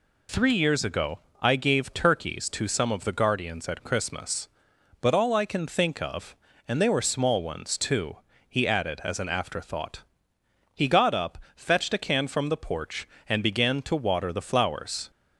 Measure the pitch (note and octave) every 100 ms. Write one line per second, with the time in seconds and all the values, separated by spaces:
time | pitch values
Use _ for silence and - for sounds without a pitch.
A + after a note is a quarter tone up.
0 | _ _ - G3 B3+ A3+ D3+ D3 G#2 E2+
1 | D2+ D2+ _ _ A#2+ C3+ C#3 C3+ B2+ -
2 | F3 D#3 - - - - G#2+ - A#2+ G2+
3 | - F2+ G#2+ G2+ E2+ E2 - E2+ - A#2
4 | - - - - - _ _ _ _ _
5 | B2 D#3+ A#3+ A3 G#3 F#3 D#3 - F3 -
6 | D2 - - - _ _ - B2+ A3 D#3+
7 | - - B2+ G#2+ E2 - - - - A#2+
8 | D#2+ - _ _ _ B2+ A#2+ G#2 E2+ D2+
9 | - F2+ F2+ F2+ - - - D#2+ - -
10 | _ _ _ _ _ _ _ - C#3 F3
11 | A#3+ A2+ E2+ - - _ - F3+ - G#3
12 | - C3+ C#3 D3+ D3 D#3 - E2 D2+ -
13 | - - - G#2+ G#2+ G#2 A#2+ C3+ - D#3+
14 | A2 F2+ F2+ F2+ - B2+ G#2 D2 - -
15 | - _ _